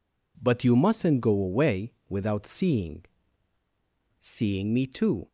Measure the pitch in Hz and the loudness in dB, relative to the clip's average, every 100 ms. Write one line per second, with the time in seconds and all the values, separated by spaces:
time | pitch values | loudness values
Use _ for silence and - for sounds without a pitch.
0 | _ _ _ - 123 117 123 120 180 226 | _ _ _ -4 -2 2 4 4 4 2
1 | 175 135 113 101 95 98 151 95 113 _ | 0 2 2 2 0 0 0 0 -8 _
2 | _ 98 101 104 - - 185 123 82 80 | _ -4 -4 -4 -6 -4 0 0 -4 -12
3 | - _ _ _ _ _ _ _ _ _ | -20 _ _ _ _ _ _ _ _ _
4 | _ _ - - 107 98 101 120 135 - | _ _ -8 -2 -2 0 0 -2 -2 -2
5 | 220 110 - | -2 -2 -6